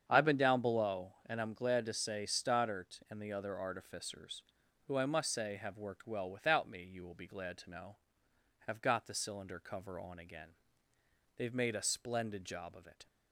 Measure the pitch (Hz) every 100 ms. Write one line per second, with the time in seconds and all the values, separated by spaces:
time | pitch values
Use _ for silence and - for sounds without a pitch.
0 | - 127 151 139 135 127 120 113 104 95
1 | 92 - - 113 110 107 123 123 113 107
2 | - 107 101 - - 120 113 98 90 -
3 | - 107 104 101 101 95 95 92 - 87
4 | - - 90 - _ _ _ _ - 135
5 | 135 156 - - 107 101 104 95 104 92
6 | - 107 92 98 160 156 - 98 90 92
7 | 87 85 90 98 90 90 - 87 90 104
8 | _ _ _ _ _ _ - 113 135 117
9 | - 101 - 101 95 90 - 98 95 90
10 | 92 87 85 82 82 _ _ _ _ _
11 | _ _ _ - 123 127 120 104 - -
12 | 120 117 113 101 87 87 87 95 - -
13 | - _ _